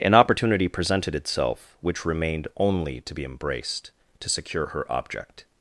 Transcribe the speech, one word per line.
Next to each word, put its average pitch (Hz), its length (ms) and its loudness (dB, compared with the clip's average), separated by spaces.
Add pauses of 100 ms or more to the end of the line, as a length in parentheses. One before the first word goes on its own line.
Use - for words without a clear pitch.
An 98 120 6
opportunity 110 520 6
presented 90 460 0
itself 71 680 -4
which 87 260 -2
remained 80 420 -2 (100)
only 87 440 0
to - 120 -12
be 71 140 -6
embraced 65 680 -6 (280)
to - 100 -8
secure - 380 -4
her - 260 -6
object. - 540 -8 (140)